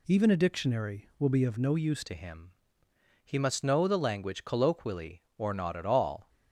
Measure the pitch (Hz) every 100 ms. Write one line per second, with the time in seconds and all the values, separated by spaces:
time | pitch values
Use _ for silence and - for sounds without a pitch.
0 | - 196 220 180 180 - 135 117 107 101
1 | - _ 139 131 127 107 135 160 156 147
2 | - 80 90 80 87 _ _ _ _ _
3 | _ _ _ 139 135 - 139 143 190 196
4 | 131 101 95 95 - 120 135 170 117 90
5 | 80 87 _ - 104 98 87 85 90 127
6 | 82 71 - _ _